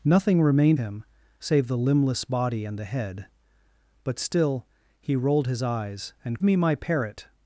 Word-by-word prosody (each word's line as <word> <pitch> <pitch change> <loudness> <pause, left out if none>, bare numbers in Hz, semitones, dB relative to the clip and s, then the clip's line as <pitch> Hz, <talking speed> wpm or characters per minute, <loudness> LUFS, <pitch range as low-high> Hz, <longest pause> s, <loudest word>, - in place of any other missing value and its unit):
Nothing 185 +3 +5
remained 150 +1 +5
him 110 -6 -5 0.4
save 140 -5 +2
the 130 - -1
limbless 135 0 +2
body 125 -3 -2
and 105 -1 -8
the 105 - -8
head; 100 -5 -6 0.8
but 130 -3 -5
still 145 -8 0 0.3
he 145 - -3
rolled 140 +2 +2
his 125 -1 -3
eyes, 105 -5 -5
and 115 -2 -6
me 200 -1 +5
my 165 -3 +3
parrot!" 140 -10 -4
130 Hz, 160 wpm, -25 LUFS, 115-150 Hz, 0.8 s, Nothing